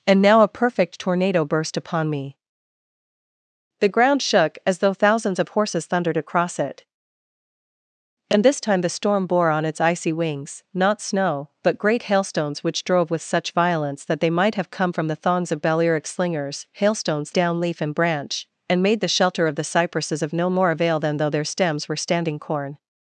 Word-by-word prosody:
And 195 0 +6
now 210 +3 +8
a 210 - +8
perfect 195 -6 -1
tornado 185 -2 +1
burst 155 +1 -2
upon 160 -3 -3
me. 140 -2 -6 1.4
The 205 - +4
ground 255 +7 +4
shook 165 -11 +3
as 190 -3 +1
though 200 -1 +3
thousands 210 -1 +2
of 175 -3 0
horses 210 -7 -1
thundered 175 -2 -1
across 175 +3 -1
it; - - -5 1.5
and 210 0 +4
this 270 +3 +4
time 195 -4 +1
the 175 - -1
storm 200 +1 0
bore 175 -2 +3
on 155 0 0
its 155 0 -5
icy 165 0 +1
wings, 155 -3 -5
not 200 +3 +1
snow, 175 -8 -2
but 175 -3 +1
great 220 +4 +1
hailstones 175 -7 -1
which 165 -2 -2
drove 180 -2 +1
with 165 -2 -2
such 170 -1 -2
violence 160 -5 -1
that 165 -3 -3
they 170 - +3
might 185 +6 +2
have 185 -4 -5
come 185 -2 -1
from 165 -2 -3
the 155 -1 -4
thongs 180 +1 -1
of 160 -2 -3
Balearic 160 -1 +1
slingers, 150 -6 -4
hailstones 180 -8 -1
down 170 -2 +1
leaf 170 -1 -3
and 150 -1 -3
branch 165 -3 -1 0.2
and 180 +1 +2
made 215 +3 +3
the 180 - -2
shelter 180 -2 +3
of 155 - -2
the 160 - -4
cypresses 165 -2 -1
of 160 - -3
no 175 +2 0
more 185 -2 +2
avail 165 0 +1
than 150 -1 -2
though 150 -1 0
their 150 0 -1
stems 155 -3 -1
were 155 - -4
standing 165 -2 -2
corn. 145 -3 -6
170 Hz, 190 wpm, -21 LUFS, 155-190 Hz, 1.5 s, now